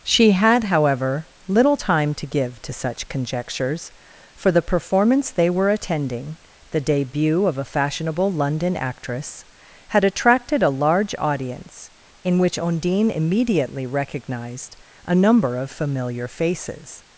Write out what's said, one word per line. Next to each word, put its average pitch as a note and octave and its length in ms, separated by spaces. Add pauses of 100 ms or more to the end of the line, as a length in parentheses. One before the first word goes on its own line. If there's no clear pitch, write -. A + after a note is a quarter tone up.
She A3 280
had, A3 340
however, C#3+ 600 (200)
little B3 300
time D3+ 400
to - 120
give B2+ 360
to C3+ 100
such - 360
conjectures, C3 800 (440)
for - 160
the E3 120
performance G#3+ 680
they E3+ 180
were F#3 200
attending D3 680 (340)
the D#3 100
debut D3+ 680
of C#3 100
a C3+ 80
fashionable D#3+ 680
London D#3 460
actress - 680 (440)
had G3+ 160
attracted B3 580
a D#3+ 60
large D#3 500
audience C3+ 720 (320)
in F3+ 160
which F3+ 200
Undine F3 520
immediately D#3+ 760
recognized B2 920 (300)
a F3+ 80
number F#3 420
of C3+ 140
familiar B2 560
faces. - 760 (160)